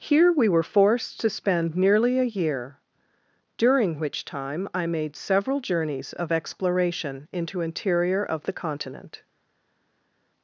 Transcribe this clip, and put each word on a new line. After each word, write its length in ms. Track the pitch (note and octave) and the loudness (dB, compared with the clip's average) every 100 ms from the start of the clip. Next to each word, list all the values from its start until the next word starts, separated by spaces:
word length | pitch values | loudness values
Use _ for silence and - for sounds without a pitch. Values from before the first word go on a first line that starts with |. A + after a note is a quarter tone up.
Here 280 | - D4 F4 | 2 4 6
we 180 | D#4+ A3 | 6 4
were 140 | E3 | 4
forced 560 | D#3 G3+ G3+ A#3 - - | 4 4 4 4 -2 -2
to 100 | A3+ | -2
spend 460 | - - F3 E3 | 0 0 0 0
nearly 420 | E3 F#3+ G#3 A#3+ B3+ | 2 4 4 2 0
a 60 | |
year, 560 | B3+ G3+ D#3+ C3+ B2 C#3+ _ _ _ _ _ _ _ - | -2 0 -2 -2 -6 -14 _ _ _ _ _ _ _ 0
during 400 | A#3+ C#4 G3 D3+ | 4 4 2 0
which 260 | D3+ - | -4 -6
time 420 | - D3 C3+ D3+ G3 | -8 -8 -6 -4 -4
I 140 | F3+ E3+ | -4 -2
made 280 | E3 D#3 | -2 -4
several 440 | - - G3 G3+ C#4 | -8 0 0 2 -4
journeys 520 | B3 E3+ D#3 C#3 C#3 | -2 -2 -2 -4 -8
of 180 | - E3 | -8 -2
exploration 960 | E3 - - F#3 F3+ F3+ E3+ D3 C3+ D3+ | -2 -4 -4 0 2 0 -2 -8 -8 -8
into 300 | F3+ E3+ F3+ | -6 -4 -4
interior 640 | E3 D#3+ G3+ F3 F3 F#3+ | -4 -2 0 2 2 0
of 160 | - D#3 | -2 -4
the 80 | - | -4
continent. 720 | - E3 C#3+ C3+ C3 D#3+ - _ _ _ _ _ _ _ _ _ _ _ _ | -6 -6 -6 -8 -12 -16 -20 _ _ _ _ _ _ _ _ _ _ _ _